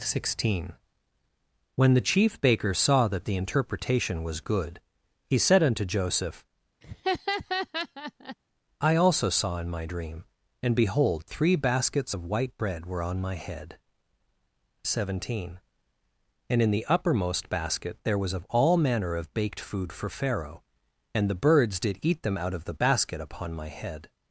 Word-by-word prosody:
Sixteen 90 -6 -1 1.0
When 130 0 +6
the 125 - +5
chief 205 - +3
baker 110 -6 +4
saw 130 +5 +5
that 95 -4 -5
the 100 -3 -1
interpretation 95 - -1
was 80 -1 -5
good, 90 -6 -3 0.5
he 130 - +2
said 185 +7 +7
unto 115 -8 +2
Joseph: 90 -1 -1 2.4
'I 155 +2 +4
also 175 0 +4
saw 90 -4 +1
in 85 0 -6
my 85 -1 -6
dream, 80 -1 -8 0.4
and, 125 -1 +2
behold, 115 - +2
three 170 - +2
baskets 130 -2 0
of 90 -4 -6
white 115 +7 -2
bread 90 -7 -4
were 90 0 -5
on 90 +2 -3
my 95 0 -4
head; 80 - -11 1.1
seventeen 95 -2 -3 0.9
and 120 - +3
in 110 -2 +4
the 105 +2 -1
uppermost 115 - +1
basket 80 -3 -3
there 105 -2 +1
was 95 -1 -2
of 90 -2 -6
all 160 +9 +5
manner 115 - +1
of 85 -2 -7
baked 105 -2 -3
food 95 -4 -6
for 105 - -6
Pharaoh; 85 - -4 0.5
and 100 -2 +1
the 95 -3 -4
birds 130 - +5
did 100 -2 -2
eat 165 +1 0
them 100 -2 -1
out 90 0 -3
of 85 -3 -7
the - - -6
basket - - +2
upon 85 -3 -9
my 75 -1 -8
head.' - - -10
100 Hz, 150 wpm, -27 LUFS, 90-125 Hz, 2.4 s, said